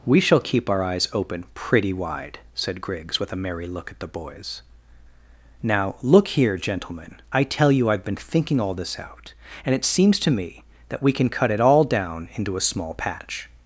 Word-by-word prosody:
We 130 Hz, +8 st, +6 dB
shall 175 Hz, -4 st, +6 dB
keep 125 Hz, -1 st, -2 dB
our 100 Hz, -1 st, +1 dB
eyes 90 Hz, -1 st, 0 dB
open 90 Hz, -4 st, -4 dB
pretty 100 Hz, -6 st, +1 dB
wide," 90 Hz, -2 st, -7 dB, 0.2 s
said 65 Hz, -, -4 dB
Griggs, -, -, -4 dB
with -, -, -6 dB
a 95 Hz, +1 st, -5 dB
merry 85 Hz, -2 st, -6 dB
look 90 Hz, -1 st, -10 dB
at -, -, -20 dB
the -, -, -9 dB
boys. -, -, -11 dB, 1.0 s
"Now, 100 Hz, -4 st, 0 dB
look 195 Hz, +10 st, +7 dB
here, 120 Hz, -, +2 dB
gentlemen, 85 Hz, -3 st, -7 dB
I 130 Hz, +1 st, +3 dB
tell 140 Hz, +1 st, +3 dB
you 125 Hz, -4 st, +3 dB
I've 105 Hz, -4 st, 0 dB
been 100 Hz, -, -4 dB
thinking 150 Hz, -1 st, -1 dB
all 95 Hz, -3 st, -2 dB
this 90 Hz, -1 st, -6 dB
out, -, -, -16 dB, 0.3 s
and 130 Hz, -, +2 dB
it -, -, -2 dB
seems 200 Hz, +2 st, +5 dB
to 165 Hz, -, +2 dB
me 90 Hz, -, -4 dB, 0.3 s
that -, -, -8 dB
we 140 Hz, -, +5 dB
can 130 Hz, -2 st, +1 dB
cut 125 Hz, -1 st, 0 dB
it 105 Hz, -, -1 dB
all 140 Hz, +6 st, +7 dB
down 90 Hz, -, -3 dB
into 100 Hz, -3 st, -4 dB
a 95 Hz, -, -4 dB
small -, -, 0 dB
patch." -, -, -7 dB
105 Hz, 200 wpm, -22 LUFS, 90-135 Hz, 1.0 s, look